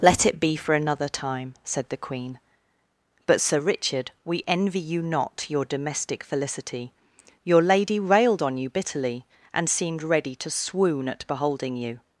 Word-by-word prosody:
"Let 180 0 +8
it - - +3
be 160 -1 +2
for 155 +1 0
another 150 -1 +1
time," 130 -2 -5
said 135 -3 -3
the - - -7
Queen. 130 -1 -8 0.9
"But, - - +6
Sir 150 - +4
Richard, 140 -6 0 0.2
we 170 +1 -2
envy 190 +2 +1
you 170 0 -3
not 165 -1 -2
your 145 -2 0
domestic 140 +1 -4
felicity; 130 -3 -5 0.5
your 170 -2 +7
lady 200 +4 +4
railed 205 +1 +5
on 135 -3 0
you 130 0 -3
bitterly, 130 -8 -4 0.3
and 165 -1 +1
seemed 165 -4 +1
ready 155 -4 0
to 160 - -7
swoon 160 -5 +1
at 130 - -6
beholding 140 -3 -2
you." 120 0 -7
150 Hz, 160 wpm, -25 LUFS, 130-170 Hz, 0.9 s, Let